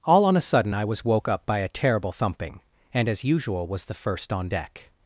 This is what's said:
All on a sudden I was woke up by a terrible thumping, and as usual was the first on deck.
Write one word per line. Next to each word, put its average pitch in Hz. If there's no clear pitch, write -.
All 185
on 190
a 180
sudden 104
I 104
was 107
woke 110
up 98
by 107
a 95
terrible 104
thumping, 90
and 117
as 107
usual 123
was 92
the -
first -
on 92
deck. -